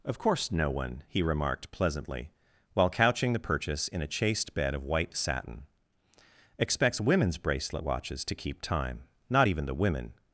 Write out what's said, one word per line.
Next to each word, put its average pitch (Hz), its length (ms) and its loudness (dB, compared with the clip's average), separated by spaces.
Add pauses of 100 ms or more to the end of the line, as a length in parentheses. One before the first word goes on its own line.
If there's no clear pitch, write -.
"Of 123 140 -2
course - 340 2
no 78 180 2
one," 65 400 -4
he 92 140 0
remarked 73 480 0
pleasantly 73 600 -2 (440)
while 92 160 6
couching 120 420 2
the 117 80 0
purchase - 480 -2
in 87 140 -4
a 73 40 -2
chaste - 480 -2
bed 69 180 0
of 69 120 -4
white 80 320 0
satin, 64 480 -4 (960)
"expects - 420 0
women's 110 380 4
bracelet 71 440 -2
watches 67 440 -4
to - 100 -6
keep - 260 -8
time. 65 440 -4 (260)
Not 127 180 6
even 78 180 0
the 67 100 -4
women." 69 400 0 (180)